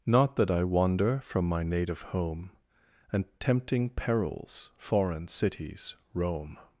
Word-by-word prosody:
Not 135 +4 +6
that 100 - +4
I 90 -1 +3
wander 90 +7 +3
from 95 -8 -1
my 85 -1 0
native 85 0 -1
Home, 85 0 -4 0.6
And 100 -2 +1
tempting 125 -1 +2
Perils 115 -4 -2
foreign 90 -5 0
Cities - - -2 0.2
roam. 85 -4 -3
90 Hz, 125 wpm, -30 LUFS, 85-115 Hz, 0.6 s, Not